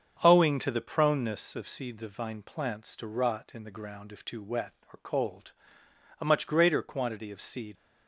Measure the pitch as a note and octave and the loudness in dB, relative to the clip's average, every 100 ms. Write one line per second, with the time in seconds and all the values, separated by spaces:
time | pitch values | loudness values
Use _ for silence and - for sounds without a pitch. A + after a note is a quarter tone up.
0 | _ - E3+ F3 D#3+ C#3 - A#2 - - | _ 4 8 8 6 2 0 -2 -2 2
1 | D3+ D3 A2+ G#2 - B2 G#2 - B2+ A2 | 4 4 0 -4 -6 -6 -6 -6 -8 -8
2 | A2 G2+ A2+ A2 - - C3+ G#2+ - - | -10 -6 -8 -8 -10 -4 -4 -4 -8 -10
3 | A2 A2+ B2 A2 - A#2 G#2+ G#2 G#2 G2+ | -6 0 0 0 -8 -14 -12 -10 -10 -10
4 | G#2+ G#2 - A#2 G2+ A#2 G2+ _ _ - | -14 -12 -10 -10 -4 -4 -4 _ _ -20
5 | - C#3+ A2+ F#2+ - _ - - _ _ | -2 0 0 -6 -20 _ -20 -20 _ _
6 | _ - D3+ D3+ - D#3 E3+ C#3+ - C#3 | _ -6 2 2 2 4 4 4 -2 -4
7 | B2 G#2+ G#2+ G2+ - C3 G#2+ G2+ _ _ | -4 -4 -10 -8 -8 -6 -8 -12 _ _